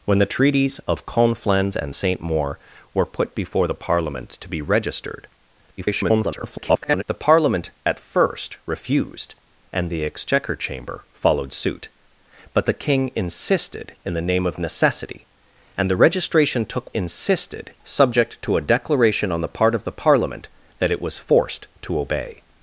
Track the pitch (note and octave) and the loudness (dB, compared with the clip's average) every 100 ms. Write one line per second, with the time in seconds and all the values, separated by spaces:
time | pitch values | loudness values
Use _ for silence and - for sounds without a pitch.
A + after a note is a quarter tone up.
0 | - G2 G2+ - C#3 C#3 C3+ - - E2 | 2 2 2 4 2 4 0 -2 -2 -4
1 | - - A#2 A2+ G#2 G2 G2 G2 C#2+ - | -2 2 2 2 2 2 2 -2 -4 -2
2 | F#2 F#2 E2 D#2+ C#2+ C#2+ - - _ G2 | 0 -2 -2 0 -2 -6 -14 -20 _ -2
3 | F2+ - - - F2+ - E2+ - - F2 | -2 -2 -4 -2 -2 0 0 -2 0 0
4 | D#2+ C2+ B1 - F#2+ D#2 D2+ G#2+ G#2 - | 0 -6 -10 -16 -8 -8 0 0 0 -8
5 | - - - _ _ _ _ - G2 G2+ | -10 -12 -16 _ _ _ _ -6 -4 0
6 | G2 A2 G#2 D#2 - - - - - F#2+ | 2 2 2 -4 -10 -10 -2 -2 0 -2
7 | - G2+ - D#3+ D3+ F#2+ - _ E2+ - | -2 -2 4 4 4 0 -4 _ -4 -4
8 | - F3+ D#3+ - - - - D#2+ - C#3+ | -4 0 0 0 -10 -10 -8 -8 -2 -2
9 | B1 - - - _ _ _ - F2 E2 | -2 -8 -14 -16 _ _ _ -4 -2 -2
10 | D2+ - - C#3 - D2+ - C2 B1+ - | -4 -4 -2 -2 -2 -6 -6 -8 -10 -12
11 | _ _ F2 D2 C2+ - F#2+ - - _ | _ _ 2 2 -2 -2 -2 -4 -12 _
12 | _ _ _ - - - - - - C3+ | _ _ _ -20 -2 0 0 -2 0 0
13 | C3 - F2+ - - - - - - - | 0 -2 -2 -2 0 0 0 -8 -14 -10
14 | G2+ E2 F2 F#2 F2+ E2 E2 - D3+ - | -6 -4 0 0 0 -2 -2 2 2 0
15 | - - _ _ _ _ _ - F#2+ F#2 | -8 -12 _ _ _ _ _ -4 0 4
16 | D3 F3 - D#3+ D3 B2 A2 B2+ - - | 4 4 0 2 2 0 -2 -6 -6 -4
17 | F2 - - G3 - - - - - - | -2 -2 0 0 -2 -10 -14 -14 -6 2
18 | C3 A#2+ A#2 - - F2+ D2+ A#2 - C#3 | 4 4 0 -4 0 0 2 0 2 2
19 | A#2 - G2 E2+ E2 - A2+ A2 - - | 4 2 -2 -2 -4 2 2 2 -6 -2
20 | D#3 C3+ D#2+ A1+ - _ _ _ F2 F2 | 4 4 2 -6 -14 _ _ _ 0 0
21 | E2 - - C3 C2 - - _ - D#2+ | -2 -6 4 4 4 -8 -14 _ -6 -4
22 | C#2 D2 A1+ - _ _ | -2 -4 -4 -14 _ _